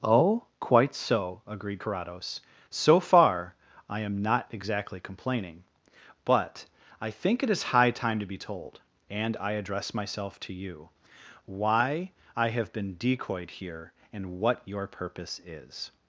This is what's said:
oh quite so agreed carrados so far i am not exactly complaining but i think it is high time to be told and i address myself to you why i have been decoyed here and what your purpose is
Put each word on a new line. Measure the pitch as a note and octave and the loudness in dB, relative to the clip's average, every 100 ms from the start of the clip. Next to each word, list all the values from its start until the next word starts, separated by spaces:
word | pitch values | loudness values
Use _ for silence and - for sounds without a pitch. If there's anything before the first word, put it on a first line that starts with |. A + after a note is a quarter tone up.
oh | A2 A#2 F3 A#3 _ _ | 6 6 6 2 _ _
quite | - A#2+ C#3 | 6 6 6
so | - - A2+ F2+ F#2 | -2 0 0 0 -10
agreed | - G#2 G2+ G2+ | -12 -8 -8 -6
carrados | A2 F#2+ F2 F2+ - - _ - _ | -4 -4 -6 -10 -12 -14 _ -20 _
so | - - E3+ | 2 6 6
far | - F3 C#3+ F2+ F2+ _ _ - - | 8 8 8 4 -6 _ _ -20 -8
i | G#2 | -4
am | G#2 G2+ | -2 0
not | G#2 A#2+ - | 2 0 0
exactly | G#2+ G2 G#2 G2+ F#2 | -10 -4 -4 -4 -12
complaining | - F#2+ - B2+ F2+ E2 _ _ _ _ - _ | -12 -8 -4 -4 -4 -14 _ _ _ _ -20 _
but | - B2 F2 - - _ - - | 2 2 2 -10 -20 _ -20 -8
i | A2 | -8
think | - F#3 A#3+ | -2 0 0
it | B3 | 0
is | F3 - | -2 2
high | B2 B2 | 6 6
time | A#2+ A#2 G#2+ | 4 -2 -2
to | |
be | G2 F#2+ | -4 -8
told | - G2 D2+ - _ _ _ | -8 -10 -10 -16 _ _ _
and | G#2 A2+ A2 | -4 -4 -4
i | G2+ | -4
address | G#2+ G2 G2 - | -4 -4 -6 -4
myself | A2 G2+ - G2 - | -6 -6 -6 -8 -10
to | - | -12
you | F#2 F#2+ D#2 D#2+ _ _ - - - | -10 -10 -12 -18 _ _ -20 -20 -20
why | - G2 G#2+ A2+ B2+ D#3 F#3 _ _ | -12 -2 2 4 2 -2 -6 _ _
i | - A#2 | -2 0
have | A#2 G#2+ | 0 -2
been | A2 G2+ F2 | -4 -6 -2
decoyed | B2 B2+ - F#2 F2 | 0 0 -2 -6 -8
here | - F2+ E2 E2 _ _ | -10 -10 -10 -14 _ _
and | G#2 F#2+ F2+ | -10 -8 0
what | A2 - - | 0 0 -6
your | G2+ G2 | -8 -8
purpose | - F2+ - E2+ - | -8 -8 -8 -12 -12
is | F2+ D#2+ B1+ - - _ | -12 -14 -14 -14 -14 _